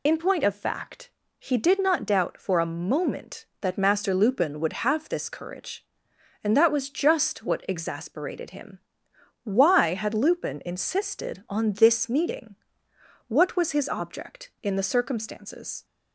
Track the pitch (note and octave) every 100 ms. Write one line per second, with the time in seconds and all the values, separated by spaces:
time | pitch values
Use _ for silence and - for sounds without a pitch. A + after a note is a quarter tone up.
0 | D4 D#4+ E4 F#4 G3+ - - - - -
1 | - _ _ _ - B3 D#4+ F#4+ F#4+ F#4
2 | G3 G3+ F3+ - - F3 E3+ E3 F3+ C#4+
3 | F4+ D#3 - - - _ F#3+ F#3 G3 G#3
4 | - F#3+ A3 C4 D#3 D3 D#3 F#3 A#3+ D4+
5 | - D3+ - - - - - - _ _
6 | _ _ _ _ G#3 A#3 D#4+ C#4+ C4+ -
7 | C#4+ D#4+ - - G#3+ D#3+ - E3+ E3 C#3+
8 | - - D3 - - - - F#3 _ _
9 | _ _ _ _ - G3 D4+ F4+ E3 F#3+
10 | G#3 G#3+ C#4+ F4 D3+ D3 F3 F3+ - F#4
11 | - - - F3+ - G3+ A3 F#3+ A3+ A#3
12 | - C4 E4+ - - G3+ _ _ _ _
13 | _ _ _ A3+ F4 - E4+ D4 C4 G3+
14 | E3+ - - - - _ G#3 F#3+ F#3+ B3
15 | B3 A#3 - - G3 - - - _ _
16 | _